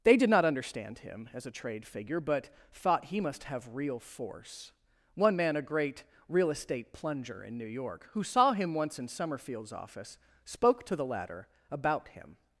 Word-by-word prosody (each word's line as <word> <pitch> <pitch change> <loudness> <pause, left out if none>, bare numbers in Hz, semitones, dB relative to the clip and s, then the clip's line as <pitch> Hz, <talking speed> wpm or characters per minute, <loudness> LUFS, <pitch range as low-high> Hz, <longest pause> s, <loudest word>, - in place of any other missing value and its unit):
They 235 +3 +11
did 250 -2 +6
not 215 -6 +8
understand 135 -6 -2
him 110 +3 -13
as 125 - -10
a 130 - -9
trade 110 -2 -8
figure, 145 +12 -5
but 150 -4 -1 0.2
thought 180 -4 +2
he 205 +4 -2
must 145 -7 -4
have 125 -3 -8
real 140 -3 -3
force. - - -12 0.4
One 210 +2 +6
man 165 -3 +3
a 150 - +1
great 145 0 -2 0.2
real 180 0 +4
estate 130 -6 -4
plunger 130 -6 -6
in 120 -1 -10
New 115 - -7
York, 125 +4 -8
who 215 -2 -1
saw 250 +7 +7
him 190 -6 -1
once 155 -1 -1
in 125 -3 -7
Summerfield's 130 -7 -6
office - - -12 0.3
spoke 240 +1 +4
to 190 - -1
the 145 -5 -2
latter 125 -1 -6 0.2
about 150 +1 -1
him. - - -19
150 Hz, 185 wpm, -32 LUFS, 125-175 Hz, 0.4 s, They